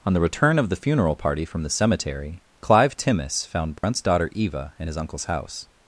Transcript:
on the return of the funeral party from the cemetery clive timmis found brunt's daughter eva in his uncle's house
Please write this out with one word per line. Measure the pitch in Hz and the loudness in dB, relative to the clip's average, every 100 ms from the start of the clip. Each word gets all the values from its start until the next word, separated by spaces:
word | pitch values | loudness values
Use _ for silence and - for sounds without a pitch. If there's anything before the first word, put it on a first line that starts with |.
on | 101 | 2
the | 90 | 2
return | 85 - 147 160 | 2 2 2 4
of | 107 | 0
the | |
funeral | 90 139 151 85 | -2 0 2 2
party | 76 78 71 | 0 -2 -2
from | 80 85 | -4 -6
the | 76 | -4
cemetery | - 110 90 76 69 71 87 _ _ | 0 2 2 -2 -6 -10 -12 _ _
clive | - 110 135 - | 4 6 6 2
timmis | - 98 67 - | 0 0 -2 -6
found | - 87 80 | -4 -4 -4
brunt's | 78 98 - | -2 -4 -2
daughter | 101 87 82 | 2 2 2
eva | 104 104 71 69 - | -2 -2 -2 -10 -8
in | 80 | -8
his | 78 | -6
uncle's | 78 80 | -8 -8
house | - 80 - - - _ | -4 -4 -6 -14 -18 _